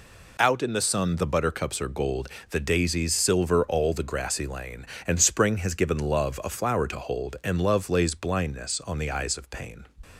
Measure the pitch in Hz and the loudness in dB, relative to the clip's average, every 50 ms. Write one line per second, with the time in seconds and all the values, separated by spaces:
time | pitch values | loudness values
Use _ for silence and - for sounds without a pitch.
0 | - - - - - - - - 117 127 131 123 143 120 113 104 - - - 104 | -20 -20 -20 -20 -20 -16 2 4 4 4 4 2 0 0 0 0 0 2 2 2
1 | 95 90 85 82 92 76 71 82 80 80 - - 87 76 - - 71 67 65 69 | 2 2 2 2 0 2 2 2 2 2 0 -2 -4 -4 -4 -4 -6 -4 -2 -2
2 | 71 67 65 65 65 - - - - _ - 82 73 - 85 87 87 85 87 87 | 0 0 0 -2 -6 -8 -12 -16 -12 _ -4 -2 0 2 2 2 2 2 2 0
3 | 82 82 - - - - 95 90 90 80 87 85 76 - 82 80 76 80 80 76 | 0 0 0 2 4 4 4 4 4 4 4 2 4 2 2 2 2 2 0 0
4 | 73 65 - 69 64 64 - - 73 67 67 65 62 64 62 60 65 - - - | -4 -4 -4 -4 -4 -4 -4 -4 -4 -6 -6 -8 -10 -12 -12 -14 -14 -14 -16 -10
5 | - - 85 87 - - - - 110 104 107 98 87 92 85 - 90 78 80 73 | -2 -2 2 4 4 4 6 4 4 4 4 0 -2 -4 0 0 0 0 2 0
6 | 73 73 76 76 71 67 67 - - - - - 120 120 120 95 71 67 - - | 0 0 2 2 0 -2 -4 -6 -8 -8 -6 -2 -2 0 0 0 -2 -2 -4 -8
7 | - - 62 62 64 65 - - - 98 90 85 90 98 104 101 92 - 90 90 | -6 -6 -4 -4 -4 -6 -8 -6 -4 -2 0 2 4 4 4 2 2 2 2 2
8 | 87 80 76 - - 85 92 95 87 76 69 62 60 - - - - - 82 73 | 2 2 0 -4 -4 -2 0 0 0 -2 -4 -8 -6 -6 -8 -6 -6 -4 -4 -2
9 | 76 71 67 69 65 62 - - - - - - - - 53 - - - _ - | -2 -2 -4 -4 -4 -4 -4 -6 -6 -12 -12 -12 -12 -12 -14 -18 -20 -20 _ -20
10 | - - - | -20 -20 -18